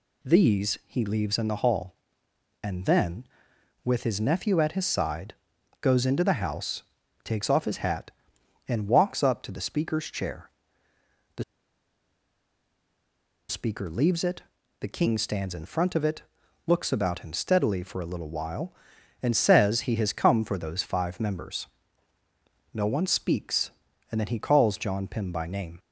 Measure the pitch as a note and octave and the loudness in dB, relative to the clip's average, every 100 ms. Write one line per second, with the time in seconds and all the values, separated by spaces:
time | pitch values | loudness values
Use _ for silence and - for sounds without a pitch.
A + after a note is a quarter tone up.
0 | _ _ B2+ F3+ D#3 G2+ G#2 - _ C3 | _ _ 4 6 6 4 0 -6 _ -4
1 | G2+ G#2+ G#2 A2 A2 G#2+ B2 F#2 F#2 _ | 0 0 0 0 -2 2 2 2 -4 _
2 | _ _ _ _ _ _ G#2+ F2+ G2 F3 | _ _ _ _ _ _ -6 -2 2 2
3 | F2+ F2+ - _ _ _ _ _ B2 B2 | 2 -4 -12 _ _ _ _ _ 0 0
4 | A#2 G2+ A2 F3+ G#3+ F3+ D3+ G3 - - | 0 0 0 0 2 2 2 0 -2 -2
5 | D#3 D3+ G2 - _ _ _ _ C3+ B2+ | -2 -2 -8 -16 _ _ _ _ 2 2
6 | C3 C#3 F3+ B2+ E2+ D#2 - - _ _ | 2 0 2 0 -2 -4 -8 -10 _ _
7 | _ _ - A2 - C#3+ A2 G2 F#2+ E2 | _ _ -4 -4 2 2 0 -2 -2 -2
8 | - _ _ _ _ _ - A#2 G2+ B2+ | -6 _ _ _ _ _ -4 -4 4 4
9 | G3+ - C3+ A#2+ - F2+ - D3 D#3+ D#3 | 4 2 0 0 -6 -8 -4 -4 -2 -4
10 | - - F2 C2+ - _ _ _ _ _ | -6 -6 -6 -6 -16 _ _ _ _ _
11 | _ _ _ - - _ _ _ _ _ | _ _ _ -10 -10 _ _ _ _ _
12 | _ _ _ _ _ _ _ _ _ _ | _ _ _ _ _ _ _ _ _ _
13 | _ _ _ _ - - - G#2 F2+ F2 | _ _ _ _ -12 -4 -4 -4 -4 2
14 | D#3+ E3+ F3 F3+ - _ _ _ G#2 - | 2 2 -4 -6 -16 _ _ _ -10 -2
15 | A2+ A2 - G2+ F#2+ F2+ D#2+ - F3+ E3 | 0 0 -2 -2 -2 -6 -6 -2 0 0
16 | D3+ D#3 - _ _ _ - - - A#2 | -2 -4 -16 _ _ _ 0 0 2 0
17 | F#2+ F2 E2+ - - F#3 C3 F#2+ F2 F#2+ | 0 -2 -6 -8 2 2 4 0 -4 -6
18 | E2+ F2 D#2 D#2 D#2 F#2 F3+ _ - - | -6 -6 -6 -6 -4 -4 -6 _ -20 -20
19 | _ _ A#2+ A2+ - E3 G#2 A#2 - A2 | _ _ -2 0 6 6 6 2 -2 0
20 | G#2+ - F3 A#2 G#2+ F#2+ E2 E2+ - F#2 | 0 2 4 4 0 -4 -4 -6 -2 -2
21 | F2 - G#2+ F#2 - - - _ _ _ | -2 -2 -2 -2 -6 -10 -12 _ _ _
22 | _ _ _ _ _ _ _ A2 G#2 C3+ | _ _ _ _ _ _ _ -2 0 0
23 | F3+ - - C#3+ - - - _ _ _ | 0 -2 0 0 0 -4 -4 _ _ _
24 | _ A2 G#2 A2+ - D3 A2+ G2+ G#2 F#2+ | _ -4 -2 -4 4 4 4 2 -4 -2
25 | F#2+ A2 F#2+ E2+ E2 G2 E2+ F2 _ | -4 -4 -4 -4 -4 -4 -6 -12 _